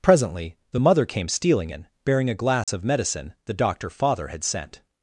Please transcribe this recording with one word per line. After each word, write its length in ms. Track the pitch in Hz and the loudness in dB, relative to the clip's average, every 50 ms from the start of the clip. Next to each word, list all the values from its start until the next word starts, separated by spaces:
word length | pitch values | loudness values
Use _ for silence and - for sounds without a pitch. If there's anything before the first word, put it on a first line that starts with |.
| - | 8
Presently 520 | - 185 151 120 87 82 87 82 82 - _ _ _ | 8 6 6 6 -2 -4 -8 -8 -10 -12 _ _ _
the 80 | - | -2
mother 300 | 120 131 165 190 160 123 | 2 4 6 6 4 2
came 200 | - - 107 87 | 0 -2 -6 -4
stealing 440 | - - - - 175 156 104 82 82 | -4 -6 -2 2 2 2 2 0 -6
in, 180 | 69 73 85 _ _ _ _ | -10 -14 -16 _ _ _ _
bearing 240 | 139 135 135 131 127 | 0 0 2 0 -2
a 60 | 110 | -2
glass 380 | - 117 131 131 127 107 - | -2 -2 0 0 0 -2 -4
of 100 | - 92 | -6 -6
medicine 520 | 87 120 143 131 101 - - 78 67 76 - _ _ | -2 -2 -2 -2 -2 -4 -6 -8 -12 -14 -18 _ _
the 80 | - 104 | -10 -2
doctor 360 | 92 127 101 85 _ - 87 | 0 0 0 0 _ -10 -14
father 360 | - - 139 143 127 87 78 | -6 -2 0 0 0 -2 -6
had 160 | 71 - 78 | -10 -10 -8
sent. 400 | - - - 90 73 - - - _ _ _ _ | -6 -6 -6 -6 -10 -12 -18 -20 _ _ _ _